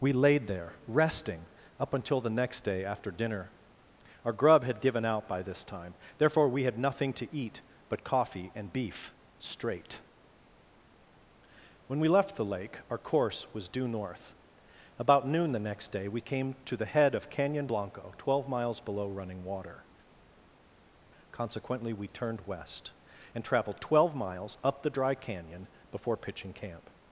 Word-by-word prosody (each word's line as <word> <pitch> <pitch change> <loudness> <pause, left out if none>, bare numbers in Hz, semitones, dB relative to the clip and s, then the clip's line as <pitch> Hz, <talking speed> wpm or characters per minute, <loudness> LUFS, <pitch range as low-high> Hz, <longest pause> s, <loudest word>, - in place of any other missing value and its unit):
We 135 +1 +5
laid 145 -1 +6
there 85 -4 -5
resting 110 - +2 0.3
up - - -2
until 135 0 +2
the 115 -2 -1
next 125 +2 0
day 95 -2 -1
after 100 +1 -5
dinner. 105 -1 -3 0.7
Our 115 - +1
grub 150 +4 +9
had 125 -3 -2
given 125 -3 +3
out 110 -1 0
by 90 -2 -3
this - - -7
time, 90 +1 -11 0.2
therefore 155 -1 +6
we 130 +2 +1
had 125 -3 +1
nothing 135 +1 +1
to - - -5
eat 135 -8 -6 0.3
but - - -4
coffee 95 0 0
and 100 -4 -9
beef 120 -8 -4 0.2
"straight." - - -5 1.8
When 135 +3 -2
we 160 - +5
left 195 +3 +6
the 110 - -1
lake 100 -1 -6
our - - -2
course - - 0
was 100 -5 -7
due 130 +5 -2
north. 110 -4 -6 0.6
About 140 -1 +6
noon 160 +2 +3
the 115 - 0
next 105 0 -5
day 100 -1 -4
we 115 +4 -3
came 135 0 -2
to 130 - -2
the 110 -2 -3
head 145 0 +6
of 145 - -3
Canyon 145 0 0
Blanco, 105 -6 -4
twelve 135 0 +1
miles 120 -3 -1
below 100 -1 -4
Running 95 -2 -8
Water, 95 0 -8 1.5
consequently 115 0 -4
we 100 -1 -7
turned 115 -3 -5
west, 95 -6 -7 0.4
and - - -6
traveled - - +1
twelve 155 +1 +6
miles 105 -5 -5
up 140 +1 +1
the 150 - +1
dry 135 -1 +2
canyon 95 -9 -10 0.2
before - - -2
pitching 95 - -9
camp. 90 -4 -12
115 Hz, 160 wpm, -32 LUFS, 100-135 Hz, 1.8 s, grub